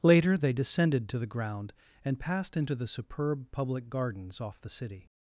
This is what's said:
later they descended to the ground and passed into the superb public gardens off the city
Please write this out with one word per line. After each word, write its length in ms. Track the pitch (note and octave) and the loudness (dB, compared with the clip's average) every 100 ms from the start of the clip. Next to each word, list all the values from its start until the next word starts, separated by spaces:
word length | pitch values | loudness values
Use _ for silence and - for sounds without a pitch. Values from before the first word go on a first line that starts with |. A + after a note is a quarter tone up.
later 320 | E3 E3+ E3+ F#3+ | 10 8 6 2
they 160 | C#3+ | 2
descended 540 | B2 C3+ - E3+ C3+ G#2+ | 2 0 2 4 2 0
to 100 | B2 | -4
the 80 | A2+ | -4
ground 460 | A#2 G#2+ G#2 G#2 - _ _ | -4 -4 -6 -8 -12 _ _
and 160 | C#3 C3 | -4 -2
passed 380 | D#3+ F#3+ F#3 E3 | -2 -4 -2 -2
into 160 | C#3+ | -2
the 140 | B2+ A#2+ | -2 -4
superb 640 | - - - D3 C#3+ B2 | -6 -8 -4 -2 -2 -6
public 380 | - C3 C3 A#2+ | -4 -2 -4 -4
gardens 520 | C3 B2+ G2 F#2 - | -2 -2 -4 -10 -8
off 180 | A2 - | -10 -10
the 100 | - | -12
city 420 | - A#2+ F#2+ - _ | -10 -10 -10 -18 _